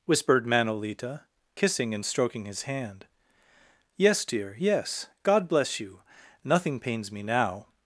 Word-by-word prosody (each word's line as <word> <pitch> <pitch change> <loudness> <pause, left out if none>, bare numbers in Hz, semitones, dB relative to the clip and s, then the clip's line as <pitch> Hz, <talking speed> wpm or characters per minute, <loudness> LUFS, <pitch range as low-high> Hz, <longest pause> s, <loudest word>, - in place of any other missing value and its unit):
whispered 150 -6 +4
Manolita, 115 +3 -1 0.3
kissing 140 - +1
and 105 -1 -5
stroking 120 -5 -1
his 100 -2 -7
hand. 125 -8 -7 0.9
"Yes, 205 +2 +5
dear, 100 -4 -5
yes, 200 +3 0
God 200 -2 +4
bless 150 -6 +1
you! 95 -4 -13 0.4
Nothing 155 -2 +1
pains 115 -4 -5
me 105 -1 -10
now. 115 -2 -1
120 Hz, 130 wpm, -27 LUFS, 105-150 Hz, 0.9 s, Yes